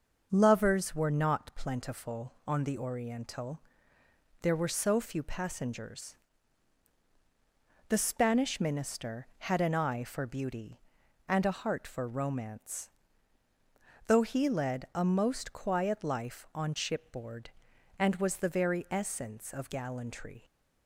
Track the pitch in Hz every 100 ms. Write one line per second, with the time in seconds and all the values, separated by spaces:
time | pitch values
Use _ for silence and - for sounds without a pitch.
0 | _ _ _ 190 214 214 202 190 - 156
1 | 156 147 156 147 - - 147 127 - -
2 | - 117 127 - - 147 139 135 127 123
3 | 120 117 117 - 123 156 - _ _ _
4 | _ _ _ - 170 165 170 - 202 220
5 | - 165 - - 180 - 123 117 113 -
6 | - - _ _ _ _ _ _ _ _
7 | _ _ _ _ _ _ _ _ _ 214
8 | - - 226 233 269 - 160 143 139 -
9 | 120 113 - _ - 180 170 160 151 123
10 | 120 - 131 135 135 117 110 117 - _
11 | _ _ - 190 190 185 226 165 - -
12 | 120 123 139 135 110 107 - - - _
13 | _ _ _ _ _ _ _ _ - -
14 | - 226 226 254 285 190 135 131 - 175
15 | 180 185 220 262 - - 208 180 190 214
16 | 151 127 120 - - 156 156 151 - 160
17 | _ 127 117 117 - - - _ _ -
18 | 196 175 190 - 185 180 180 175 - 190
19 | 202 - 117 107 - 139 131 135 127 127
20 | 120 - 107 117 _ _ _ _